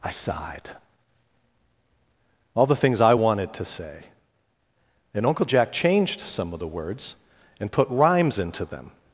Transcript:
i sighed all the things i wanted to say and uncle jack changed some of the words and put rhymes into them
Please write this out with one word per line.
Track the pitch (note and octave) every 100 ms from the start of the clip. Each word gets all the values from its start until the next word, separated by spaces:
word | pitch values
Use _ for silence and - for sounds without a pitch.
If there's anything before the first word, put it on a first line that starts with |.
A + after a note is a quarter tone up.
i | -
sighed | - - D#2 D2+ D2 - - _ _ _ _ _ _ _ _ _ _ _ _ _ _ _ _ _
all | A2+ C3+
the | C#3
things | C#3 A2
i | A2+
wanted | A#2+ A2+ G#2 F#2
to | -
say | F#2 - D#2+ D#2 - _ _ _ _ _ _ _ _ _ _
and | G#2 A#2+
uncle | D#3
jack | - C3 A2+
changed | - E3+ G3 F#3+ -
some | - - E2+
of | E2+
the | E2
words | E2 D#2+ A#2+ - - _ _ _ _
and | G#2+
put | - B2+
rhymes | B2+ D#3 F3 E3 G#2
into | F2 -
them | F2 C2+ B1+ _ _